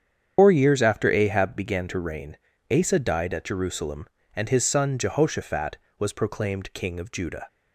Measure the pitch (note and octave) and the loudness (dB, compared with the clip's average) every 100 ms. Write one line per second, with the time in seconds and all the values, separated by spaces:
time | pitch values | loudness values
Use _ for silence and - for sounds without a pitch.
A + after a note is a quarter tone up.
0 | _ _ _ - G3+ E3 C3+ C3+ A2 G2+ | _ _ _ 6 6 8 4 4 2 4
1 | - G2+ G#2 G2 F#2+ - F#2+ F#2 F2+ F#2+ | 2 4 2 2 0 -2 -4 -4 -2 -4
2 | E2+ D#2 D2+ - _ _ _ D3+ F#3 F#3 | -4 -8 -12 -18 _ _ _ 0 2 0
3 | A2+ E2 F2+ E2+ - G2 F#2 - D#2 D2 | 0 -2 -2 -6 -6 -4 -4 -4 -8 -8
4 | - _ _ - A2+ B2+ - C#3+ C#3 B2+ | -12 _ _ -8 0 0 2 0 0 -2
5 | G#2 - D3+ - - D2+ D2+ - _ _ | -2 0 0 0 -6 -4 -4 -10 _ _
6 | G#2 - G#2+ - G#2 G2 F#2+ - F#2+ F2 | -6 -4 -6 -4 -6 -6 -10 -8 -8 -6
7 | E2+ - E2 - - _ _ | -10 -8 -8 -8 -16 _ _